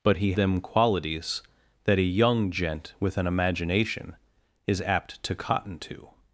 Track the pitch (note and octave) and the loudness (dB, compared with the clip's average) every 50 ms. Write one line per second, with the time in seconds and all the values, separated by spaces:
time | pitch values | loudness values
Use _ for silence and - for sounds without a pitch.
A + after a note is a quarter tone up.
0 | _ G#2+ G2 E2+ G#2 G2 F2+ G2+ G2 F#2+ F#2+ F2+ - - - A2+ A#2 A#2+ G2+ F2 | _ 4 4 4 2 0 2 2 2 2 2 0 -2 0 2 4 4 4 2 0
1 | D#2 D#2+ D#2+ D#2+ - - - - - _ _ _ _ _ _ _ _ - G2+ F#2+ | -2 -4 -6 -6 -6 -8 -10 -10 -12 _ _ _ _ _ _ _ _ 2 4 4
2 | F#2 F#2 F2+ G2+ A2+ A#2+ A#2+ A2+ G#2+ F#2 E2+ - F2 D#2+ D#2 D2+ - - - _ | 4 2 2 4 4 4 4 2 0 -2 -2 -2 -4 -4 -4 -6 -10 -16 -8 _
3 | G2+ F#2+ - G2+ F2+ F2 F2+ F2+ F2+ F#2 F2 E2+ E2+ E2 F2+ G#2 A2 G#2+ - - | -4 -2 -2 0 -2 0 0 2 0 0 0 -2 -2 0 2 0 0 0 -4 -10
4 | - - - _ _ _ _ _ _ _ _ _ _ - G2+ F2+ - G2 F#2+ F2 | -12 -14 -18 _ _ _ _ _ _ _ _ _ _ -2 -2 -2 0 0 0 0
5 | - - - - - - F#2+ - - - A#2+ - - G2+ F2 - - - - - | -2 -6 -18 -14 -8 -8 -8 -8 -2 -4 -4 -4 -4 -8 -12 -12 -12 -14 -14 -16
6 | - - _ _ _ _ | -16 -20 _ _ _ _